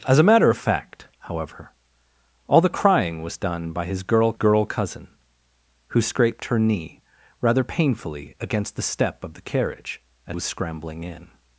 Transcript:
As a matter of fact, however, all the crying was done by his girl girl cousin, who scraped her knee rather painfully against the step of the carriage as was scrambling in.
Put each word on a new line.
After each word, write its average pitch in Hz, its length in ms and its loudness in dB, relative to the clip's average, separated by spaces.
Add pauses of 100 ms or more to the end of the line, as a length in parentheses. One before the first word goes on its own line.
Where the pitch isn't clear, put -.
As 135 100 6
a 156 60 6
matter 196 260 6
of 110 80 2
fact, - 500 -4 (120)
however, - 540 -10 (760)
all - 120 6
the 170 100 4
crying 95 520 2
was 82 160 -8
done 85 340 -4
by 85 140 -4
his 95 160 -4
girl 113 320 2
girl 107 340 2
cousin, - 420 -6 (800)
who 117 140 2
scraped - 440 0
her 120 120 0
knee 107 440 0 (380)
rather 120 220 2
painfully 98 800 -4
against 104 360 -4
the 98 60 -6
step - 400 -4
of 82 120 -10
the - 80 -18
carriage - 600 -6 (240)
as 85 100 -8
was 85 140 -6
scrambling 80 580 -8
in. 82 260 -12 (300)